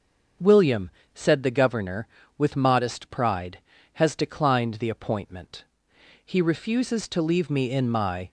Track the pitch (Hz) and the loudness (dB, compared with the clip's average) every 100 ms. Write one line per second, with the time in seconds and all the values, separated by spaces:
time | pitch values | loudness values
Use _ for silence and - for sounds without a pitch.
0 | _ _ _ _ 180 208 160 110 90 _ | _ _ _ _ 6 6 6 0 -4 _
1 | _ - - 147 131 120 131 117 92 95 | _ -4 2 2 2 2 2 0 -4 -8
2 | 117 _ _ - 147 139 131 123 120 - | -10 _ _ -2 -2 2 4 4 0 -6
3 | - - 117 92 90 90 _ _ _ - | -12 -2 -2 -2 -6 -14 _ _ _ 0
4 | 165 - 151 - 147 127 117 107 117 107 | 0 0 -8 0 2 2 0 -4 -6 -6
5 | - 107 90 90 82 - _ _ _ _ | -4 -4 -4 -16 -16 -20 _ _ _ _
6 | - _ - 185 165 156 - 233 240 226 | -20 _ -4 0 0 -2 -2 -4 -2 -4
7 | - 180 160 175 151 143 127 135 123 117 | -4 -4 0 0 0 -2 -2 -2 0 0
8 | 98 90 92 | -2 -4 -8